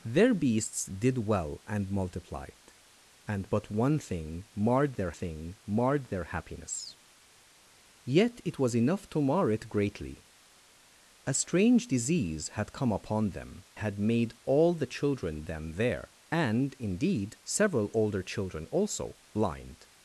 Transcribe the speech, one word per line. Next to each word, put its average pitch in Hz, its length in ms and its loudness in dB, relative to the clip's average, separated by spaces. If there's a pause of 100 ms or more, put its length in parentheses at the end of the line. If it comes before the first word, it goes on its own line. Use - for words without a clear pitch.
Their 175 300 6
beasts 127 520 2
did 123 340 0
well 95 480 0
and 101 240 -2
multiplied, 92 800 -6 (540)
and 98 240 -4
but 107 180 -2
one 131 300 2
thing 82 460 -8 (100)
marred 123 400 2
their 95 180 -2
thing 82 460 -10 (100)
marred 123 400 0
their 90 180 -4
happiness. - 720 -10 (1080)
Yet 202 420 4
it 160 120 -4
was 123 160 2
enough 127 360 2
to 156 120 0
mar 143 280 2
it 107 180 -2
greatly. 101 580 -2 (1000)
A 123 80 -2
strange 226 520 4
disease 117 640 0
had - 220 -4
come 123 200 0
upon 107 380 0
them 65 460 -12
had 104 240 -4
made 117 340 2 (120)
all 160 280 4
the 151 140 -2
children 90 560 -2
them 80 300 -8
there, 95 380 -2 (200)
and, 135 480 0
indeed, 107 680 -2
several 156 480 0
older 104 300 2
children 87 480 -6
also, 170 460 -2 (160)
blind. 71 540 -4 (180)